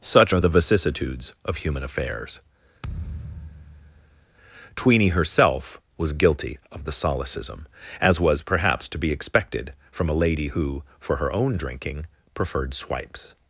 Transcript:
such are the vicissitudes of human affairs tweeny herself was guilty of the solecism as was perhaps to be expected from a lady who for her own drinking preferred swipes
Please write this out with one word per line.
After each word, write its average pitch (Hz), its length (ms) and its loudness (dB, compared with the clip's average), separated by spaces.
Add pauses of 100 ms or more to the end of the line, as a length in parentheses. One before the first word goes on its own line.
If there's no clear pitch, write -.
such - 300 6
are 92 80 4
the 90 100 4
vicissitudes 80 840 2 (100)
of - 140 -6
human 71 240 -4
affairs 64 580 -8 (2250)
tweeny 113 340 6
herself 82 760 2 (160)
was 78 160 -2
guilty 76 440 2 (140)
of 73 120 -12
the 76 80 -6
solecism 69 760 -4 (340)
as 92 180 4
was 78 220 4
perhaps 87 480 0
to - 100 -6
be 78 140 0
expected - 640 -2 (160)
from 85 180 -2
a 76 60 0
lady 80 340 0
who 71 360 -4 (140)
for - 200 -4
her 71 160 -2
own 117 240 0
drinking 71 500 -8 (280)
preferred 67 380 -2
swipes - 600 -8 (160)